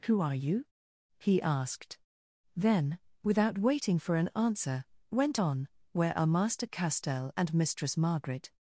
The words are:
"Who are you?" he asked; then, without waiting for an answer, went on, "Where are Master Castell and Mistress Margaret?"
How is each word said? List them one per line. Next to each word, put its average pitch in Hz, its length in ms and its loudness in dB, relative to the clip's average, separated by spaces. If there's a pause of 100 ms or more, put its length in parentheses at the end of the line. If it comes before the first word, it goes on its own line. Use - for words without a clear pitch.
"Who 220 160 4
are 143 140 0
you?" 151 300 -2 (540)
he 190 220 2
asked; - 580 -4 (560)
then, 175 440 2 (240)
without 208 340 2
waiting 214 420 2
for 170 160 0
an 165 200 2
answer, 208 500 -2 (260)
went 269 280 0
on, 143 320 0 (240)
"Where 170 240 0
are 160 100 2
Master 170 400 0
Castell 135 720 -4
and 170 160 0
Mistress 160 440 0
Margaret?" 160 540 -2 (220)